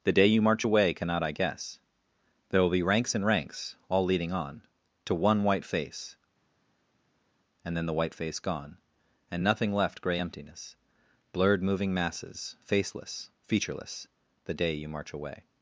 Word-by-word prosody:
The - - +4
day 95 - +8
you 110 +2 +6
march 110 +2 +4
away 105 -7 +5
cannot 85 -1 -2
I 75 - -1
guess? - - -3 0.7
There 95 - +5
will 90 - +5
be 90 0 +2
ranks 110 +7 +3
and 100 - -1
ranks, 110 -1 0
all 95 0 +3
leading 90 -2 +1
on 75 -7 -5 0.4
To - - 0
one 105 0 +3
white 100 -3 +2
face, - - -5 1.5
and 85 0 -4
then 85 0 -2
the 80 - -2
white 80 0 -1
face 80 -2 -5
gone, 75 -6 -6 0.5
And 85 +1 -3
nothing 110 +1 +2
left 100 -3 0
gray 90 -1 0
emptiness 75 -4 -8 0.6
Blurred 95 +1 +4
moving 95 0 0
masses, 85 -2 -4
faceless, 100 -2 -3
featureless - - -3 0.4
The - - -5
day 85 -2 0
you 75 0 -7
march 75 -1 -9
away. 75 -1 -10
90 Hz, 160 wpm, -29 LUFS, 80-100 Hz, 1.5 s, day